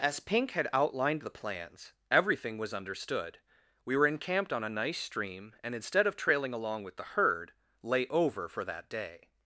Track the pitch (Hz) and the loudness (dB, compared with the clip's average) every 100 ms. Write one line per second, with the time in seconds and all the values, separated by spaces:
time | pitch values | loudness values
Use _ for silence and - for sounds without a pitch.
0 | 147 143 - 214 262 175 139 135 147 131 | 2 0 0 0 2 -2 0 2 2 2
1 | 135 156 113 - 107 92 85 - - _ | 0 0 -4 -6 -6 -6 -8 -14 -20 _
2 | _ 139 185 151 117 110 110 101 95 95 | _ 4 6 0 -2 -4 -4 -4 -6 -8
3 | - 127 85 - _ _ _ _ - 135 | -4 -4 -4 -12 _ _ _ _ 0 4
4 | 147 151 - 185 196 123 110 107 127 170 | 4 2 0 0 0 -2 -2 -2 -2 -4
5 | - 120 101 92 104 - 120 120 - 185 | -6 -4 -4 -8 -14 -12 -8 -8 0 2
6 | 208 - - 143 135 120 110 107 95 - | 2 0 2 2 2 -2 -4 -4 -6 -10
7 | - - 175 85 87 _ _ _ 110 127 | -4 2 2 2 -6 _ _ _ 0 0
8 | 127 160 160 104 85 - 90 82 - 113 | 2 2 2 0 -6 -4 -4 -6 -6 -6
9 | 92 85 - _ | -6 -12 -20 _